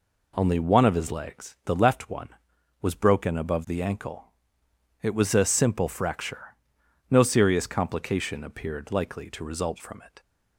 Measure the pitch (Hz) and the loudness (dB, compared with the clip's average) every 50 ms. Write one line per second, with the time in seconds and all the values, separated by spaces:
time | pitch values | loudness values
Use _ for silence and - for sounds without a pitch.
0 | _ _ _ _ _ _ - 95 95 90 87 85 82 85 98 120 127 117 87 85 | _ _ _ _ _ _ -2 0 0 2 2 0 2 4 6 6 6 6 4 2
1 | 80 82 87 78 73 71 - _ - - - _ _ - 87 87 110 127 - - | -2 -2 -6 -8 -8 -12 -14 _ -20 -20 -20 _ _ -4 0 4 4 2 2 0
2 | - _ - 78 82 - - _ _ _ _ _ _ _ _ _ - 92 82 _ | -10 _ -10 -12 -12 -14 -20 _ _ _ _ _ _ _ _ _ -4 -4 -4 _
3 | - 104 101 95 - 92 85 82 80 82 87 82 82 - 85 87 90 98 101 104 | 4 4 4 4 2 -2 -2 -2 -2 -2 -2 -4 -2 -6 -6 -4 -2 -4 -4 -4
4 | - - 82 - - _ _ _ _ _ _ _ _ _ _ _ _ _ _ _ | -8 -12 -12 -12 -18 _ _ _ _ _ _ _ _ _ _ _ _ _ _ _
5 | - 113 104 110 107 - - 104 95 - - - 139 117 - - 90 80 - - | -6 -4 0 0 0 4 4 2 4 4 2 2 2 2 2 0 -4 -4 -2 -4
6 | 95 85 - - - - - - - - _ _ _ _ _ _ _ _ _ _ | -4 -4 -4 -6 -10 -12 -12 -12 -18 -20 _ _ _ _ _ _ _ _ _ _
7 | _ _ 131 127 127 123 - 123 104 95 92 87 - - - 98 90 - - 82 | _ _ 4 4 4 6 4 4 6 6 4 2 0 -2 -2 -2 -2 -2 -4 -8
8 | - - 98 90 - - 80 73 73 - - - - 80 76 73 73 - 98 98 | -4 -4 -4 -4 -4 -6 -8 -10 -12 -14 -14 -10 -8 -8 -8 -8 -8 -4 -2 -2
9 | 87 - - - - - - - 80 78 80 82 90 85 - - - - - - | -2 -4 -8 -14 -14 -14 -12 -12 -10 -10 -6 -4 -4 -4 -6 -8 -14 -16 -16 -18
10 | - - _ - _ _ _ _ _ _ _ | -18 -20 _ -20 _ _ _ _ _ _ _